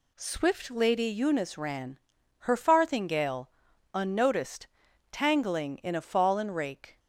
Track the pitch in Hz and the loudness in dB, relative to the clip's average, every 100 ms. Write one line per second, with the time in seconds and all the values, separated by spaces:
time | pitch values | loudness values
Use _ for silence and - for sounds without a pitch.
0 | _ _ - - 330 392 - 233 226 233 | _ _ -10 0 0 0 -8 0 2 2
1 | 226 208 285 285 180 - 151 139 127 135 | -2 0 0 0 -2 -6 -6 -6 -8 -12
2 | _ _ _ _ - 240 - 320 320 247 | _ _ _ _ -2 0 4 4 4 -2
3 | 185 156 143 131 127 _ _ _ _ 190 | -2 0 0 -4 -8 _ _ _ _ -4
4 | 190 196 262 208 131 - - _ _ _ | -2 2 2 2 -4 -12 -20 _ _ _
5 | _ - 294 302 233 170 143 139 180 170 | _ -2 2 2 2 -2 -2 -6 -4 -4
6 | - 190 185 196 214 175 143 139 - _ | 0 2 4 2 -2 -4 -4 -8 -18 _